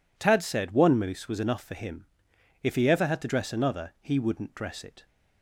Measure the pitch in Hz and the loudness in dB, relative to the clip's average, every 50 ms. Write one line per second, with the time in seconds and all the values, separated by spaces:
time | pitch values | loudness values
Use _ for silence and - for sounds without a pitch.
0 | _ _ _ _ - 196 226 202 - - - 113 98 92 101 127 165 175 135 113 | _ _ _ _ 4 4 4 4 2 -2 -2 -2 -2 2 4 6 6 8 6 4
1 | 98 92 92 - - - 110 98 110 110 120 110 - - 95 - 117 98 80 82 | 2 -2 -6 -8 -8 -8 -4 -2 -2 -2 -2 -4 -6 -14 -14 -10 -10 -10 -10 -12
2 | - _ _ _ _ _ _ _ _ _ _ _ - 131 - 131 120 135 165 170 | -16 _ _ _ _ _ _ _ _ _ _ _ -4 -2 0 2 4 4 4 2
3 | 185 147 156 156 - 117 135 127 113 - - 113 131 139 87 90 82 85 _ _ | 2 -2 -2 -4 -4 -2 -2 -2 -2 -4 -4 -2 -2 -2 -2 -4 -10 -12 _ _
4 | _ - 143 139 117 113 110 - 107 - _ - 113 95 - - - - _ - | _ -4 -2 0 0 -2 -2 -4 -8 -12 _ -10 -10 -10 -10 -12 -16 -18 _ -20
5 | _ _ _ _ _ _ _ _ | _ _ _ _ _ _ _ _